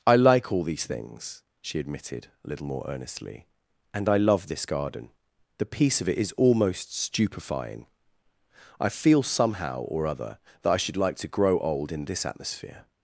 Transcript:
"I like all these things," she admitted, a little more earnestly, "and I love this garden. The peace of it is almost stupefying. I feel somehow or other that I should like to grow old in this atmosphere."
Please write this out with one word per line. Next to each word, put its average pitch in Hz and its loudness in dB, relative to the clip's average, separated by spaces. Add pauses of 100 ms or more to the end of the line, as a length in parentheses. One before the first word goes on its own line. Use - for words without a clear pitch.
"I 120 8
like 127 6
all 92 0
these 78 -4
things," 57 -10 (180)
she - -6
admitted, 67 -8 (160)
a - -12
little 73 -8
more 69 -6
earnestly, 62 -10 (460)
"and 101 0
I 104 6
love 104 4
this 76 -6
garden. 69 -6 (480)
The - -2
peace - 0
of 85 -2
it 90 0
is 101 -2
almost 107 2
stupefying. 64 -4 (920)
I - 0
feel 156 6
somehow 90 -2
or 78 -2
other 62 -6 (240)
that 98 2
I 92 4
should - -4
like 92 0
to - -8
grow 95 4
old 76 -4
in 76 -6
this - -6
atmosphere." - -12 (180)